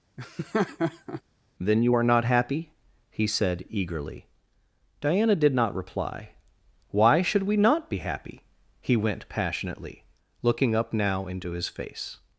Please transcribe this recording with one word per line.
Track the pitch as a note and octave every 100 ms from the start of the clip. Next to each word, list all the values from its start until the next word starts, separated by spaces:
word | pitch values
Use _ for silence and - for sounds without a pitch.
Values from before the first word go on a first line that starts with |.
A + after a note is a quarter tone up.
| _ - - - - A3 F#3+ - E3 - - - _ _ _ _
"Then | F#2 G#2+
you | A#2+
are | A#2+
not | A#2+ A#2+
happy?" | A#2+ B2 B2 D3 E3 _ _ _ _
he | - G#2+
said | - F#2+ F2 -
eagerly. | G2 F2 D#2+ C#2+ - _ _ _ _ _ _ _ _
Diana | D3 F3+ A3+
did | F#3 D3
not | B2+ A2+
reply. | - - G2 - - G#2+ - _ _ _ _ _
"Why | G2+ A2 D3
should | F3+ G3
we | F#3+ G#3
not | G#3 D#4+ -
be | F#2
happy?" | E2+ D2+ - - _ _ _ _
he | - A#2+
went | G#2+ F#2+ -
passionately, | - F2+ - F#2 - E2 - _ _ _ _
looking | A#2+ A#2 B2+
up | A2 A2+
now | A2 G2+ F#2+ F2+
into | F#2 F2
his | F2 -
face. | - - - - - _